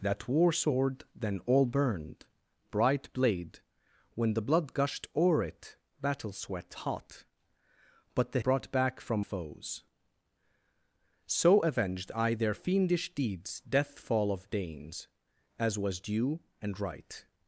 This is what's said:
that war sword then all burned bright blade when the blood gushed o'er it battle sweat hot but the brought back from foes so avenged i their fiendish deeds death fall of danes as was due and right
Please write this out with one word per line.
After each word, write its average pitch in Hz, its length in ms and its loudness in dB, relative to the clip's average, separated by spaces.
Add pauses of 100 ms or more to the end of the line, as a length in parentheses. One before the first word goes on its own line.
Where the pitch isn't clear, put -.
that 98 260 -2
war 160 240 4
sword 135 520 0 (120)
then 101 300 -2
all 135 200 6
burned 120 600 -2 (460)
bright 127 420 2
blade 98 460 0 (560)
when 113 180 2
the 110 80 2
blood 143 320 0
gushed - 420 -2
o'er 160 280 4
it - 340 -10 (240)
battle 139 320 -4
sweat - 400 -8
hot - 520 -8 (920)
but 123 160 0
the 127 80 0
brought 131 320 0
back 131 300 0
from 107 200 0
foes - 640 -6 (1400)
so 190 360 4
avenged 95 500 -2
i 113 220 0
their 110 200 0
fiendish 180 600 0
deeds 101 460 -4
death 135 360 -2
fall 107 340 0
of 92 180 -6
danes 82 580 -6 (500)
as 110 200 0
was 98 220 -2
due 120 420 -2 (200)
and 101 180 -6
right - 460 -8 (220)